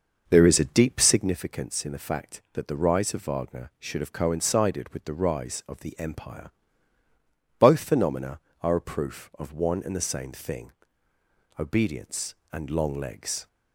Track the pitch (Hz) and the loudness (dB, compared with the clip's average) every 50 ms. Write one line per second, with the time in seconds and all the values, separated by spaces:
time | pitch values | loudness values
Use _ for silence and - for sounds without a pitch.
0 | _ _ _ _ _ _ 90 85 85 87 80 - 73 67 _ - 120 131 - - | _ _ _ _ _ _ 8 10 10 10 8 6 2 2 _ 4 4 4 4 2
1 | - - - 113 - 95 90 - - 85 - - 67 - - - - 76 71 69 | 4 4 4 4 0 -2 -4 -4 -6 -10 -8 -8 -10 -6 -8 -8 -6 -6 -8 -8
2 | - - - 73 - _ - - _ _ _ - - - 73 71 85 85 85 95 | -6 -4 -6 -6 -6 _ -20 -20 _ _ _ -10 -6 -6 -4 0 2 2 2 2
3 | 104 - - 101 - 76 71 67 64 - - 64 62 - _ _ - - - 78 | 0 -2 -6 -6 -6 -6 -6 -6 -6 -8 -10 -14 -14 -14 _ _ -12 -8 -6 -6
4 | 73 - - - 87 82 82 82 - - - 113 107 98 - 71 - - - - | -6 -6 -2 0 0 0 0 0 -2 0 2 2 2 2 0 -4 -10 -10 -12 -10
5 | _ - 76 80 92 87 78 69 62 64 - - _ - 71 - - 76 - - | _ -8 -4 0 0 0 0 -2 -6 -8 -10 -12 _ -14 -16 -12 -12 -12 -8 -6
6 | 82 80 78 - - 62 - - - - _ _ _ _ _ _ _ _ _ _ | -8 -8 -8 -10 -14 -14 -16 -16 -18 -20 _ _ _ _ _ _ _ _ _ _
7 | _ _ _ _ _ _ _ _ _ _ _ _ 113 127 160 147 - - 156 131 | _ _ _ _ _ _ _ _ _ _ _ _ 8 8 8 6 2 0 2 2
8 | 98 78 67 65 65 67 67 - _ _ _ _ - 85 87 85 _ - - - | 2 0 0 -4 -8 -8 -10 -12 _ _ _ _ 0 0 0 0 _ -4 -4 -4
9 | 73 67 - - - - - - 71 69 76 76 85 85 87 95 - 80 95 87 | -4 -4 -6 -14 -18 -20 -12 -12 -12 -12 -4 -2 -2 0 0 -2 -4 -6 -6 -4
10 | - - - 69 65 65 65 - - - 76 58 58 - _ _ _ _ _ _ | -4 -4 -6 -8 -8 -10 -14 -12 -10 -8 -8 -8 -10 -16 _ _ _ _ _ _
11 | _ _ _ _ _ _ _ _ _ _ _ - 78 73 - 110 113 92 73 60 | _ _ _ _ _ _ _ _ _ _ _ -8 -6 -2 0 0 0 0 -4 -8
12 | 50 _ - - - - - _ _ _ - 82 78 67 76 82 78 76 69 71 | -12 _ -10 -10 -10 -10 -12 _ _ _ -10 -10 -6 -4 -2 0 0 -2 -2 -6
13 | 69 62 53 50 - - - - - _ _ _ _ _ | -8 -8 -10 -12 -10 -8 -8 -8 -10 _ _ _ _ _